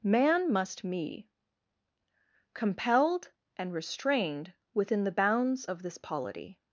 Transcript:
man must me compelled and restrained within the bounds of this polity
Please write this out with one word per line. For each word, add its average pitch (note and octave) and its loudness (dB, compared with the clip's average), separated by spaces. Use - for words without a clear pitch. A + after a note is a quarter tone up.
man D4 4
must F#3+ -2
me F3+ -6
compelled B3 2
and F#3 -6
restrained F3 -2
within G#3 2
the G3 0
bounds A#3+ 2
of F3+ -6
this F3 -8
polity C3+ -8